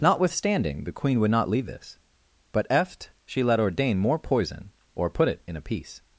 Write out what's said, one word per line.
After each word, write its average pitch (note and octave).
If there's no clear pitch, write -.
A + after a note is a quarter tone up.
Notwithstanding D#3
the E2+
queen C3
would G#2+
not A2+
leave A2+
this, -
but G#2+
eft E3
she -
let A#2
ordain G#2+
more A#2+
poison, G#2
or F2
put D#3+
it E2+
in E2+
a D2+
piece. -